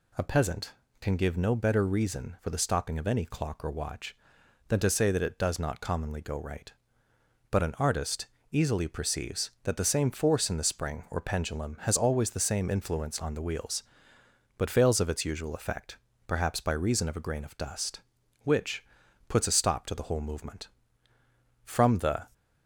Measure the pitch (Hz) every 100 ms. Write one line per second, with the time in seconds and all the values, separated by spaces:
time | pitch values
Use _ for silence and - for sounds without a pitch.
0 | _ - - 147 104 80 - - _ _
1 | - 90 92 87 95 120 110 107 95 101
2 | 107 69 65 87 - 82 - 87 - 80
3 | 80 120 82 - 78 73 78 73 76 -
4 | - - _ _ _ _ _ 110 98 -
5 | 107 92 82 - 92 85 78 62 - 87
6 | 78 76 76 71 73 71 - _ _ _
7 | _ _ _ _ _ 101 82 - 139 82
8 | 69 - - _ _ 143 151 101 80 -
9 | - - 60 - - _ - - 92 147
10 | 139 - 151 151 - 82 76 - 73 76
11 | - 87 - 92 85 78 76 76 - -
12 | 120 127 113 - - 104 92 98 - 82
13 | 78 - 80 76 85 80 - - - -
14 | - - _ _ _ - 92 - 127 117
15 | 85 78 80 78 80 78 - - - -
16 | _ _ - 82 85 - - 78 95 120
17 | 82 82 80 76 73 - 71 - - -
18 | _ _ _ _ 139 143 - - _ -
19 | _ _ _ 117 - - - 69 - -
20 | - 80 76 76 73 - - _ _ _
21 | _ _ _ _ _ _ - - 120 104
22 | 80 - - _ _ _